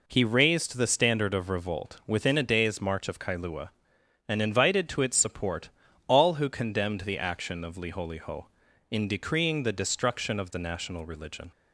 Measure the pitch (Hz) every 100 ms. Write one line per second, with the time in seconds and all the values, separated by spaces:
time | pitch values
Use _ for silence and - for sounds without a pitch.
0 | _ 127 113 120 151 165 - 120 120 -
1 | 117 110 101 98 92 92 90 80 - -
2 | - 107 135 147 120 110 110 104 98 98
3 | - - - 90 87 76 73 _ _ _
4 | _ _ - 107 107 107 147 190 170 -
5 | 131 - 107 - 98 80 - _ _ _
6 | - 131 170 151 143 - 113 104 101 104
7 | 95 95 90 87 - 87 85 87 87 87
8 | 82 80 - 73 - _ _ _ _ 110
9 | 104 101 - 160 165 156 117 95 95 -
10 | 127 - - 104 92 90 85 85 - 87
11 | 80 78 78 - 87 _ _